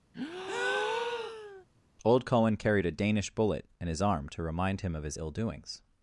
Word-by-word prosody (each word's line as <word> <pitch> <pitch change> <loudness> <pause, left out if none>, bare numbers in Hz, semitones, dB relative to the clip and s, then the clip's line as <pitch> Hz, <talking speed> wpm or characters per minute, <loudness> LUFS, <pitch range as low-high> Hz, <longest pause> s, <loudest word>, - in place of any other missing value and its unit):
Old 120 +3 +6
Cohen 115 -4 +4
carried 105 -4 +3
a - - +2
Danish 100 +3 +1
bullet 110 -4 +1
in 90 - -7
his 80 +2 -3
arm 80 -7 +1
to 85 - -7
remind 95 +4 -1
him 90 -5 -3
of 75 -1 -7
his 75 - -6
ill 80 -2 -7
doings. 110 +6 -6
95 Hz, 160 wpm, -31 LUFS, 80-110 Hz, -, Old